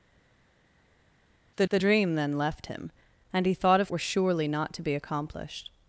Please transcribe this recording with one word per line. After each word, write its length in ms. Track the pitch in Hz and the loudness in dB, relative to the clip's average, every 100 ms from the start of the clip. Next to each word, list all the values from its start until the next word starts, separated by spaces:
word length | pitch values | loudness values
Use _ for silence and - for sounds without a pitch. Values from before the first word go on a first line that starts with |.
| _ _ _ _ _ _ _ _ _ _ _ _ _ _ _ - | _ _ _ _ _ _ _ _ _ _ _ _ _ _ _ -2
The 100 | 190 | 0
the 100 | 196 | 2
dream 360 | 196 214 185 | 4 4 4
then 240 | 160 147 143 | 0 0 0
left 280 | 147 - - | -2 -4 -12
him, 240 | - - _ _ _ _ | -12 -12 _ _ _ _
and 140 | 185 185 | 0 0
he 80 | |
thought 260 | 180 190 190 | 2 4 4
of 80 | 196 | 4
were 80 | 175 | -4
surely 500 | - 196 185 170 151 | -2 0 2 2 0
not 260 | 151 156 | -2 -4
to 80 | - | -4
be 120 | 156 | -4
accomplished. 760 | 143 - 147 151 - 151 - - _ | -4 -2 -6 -6 -10 -12 -12 -16 _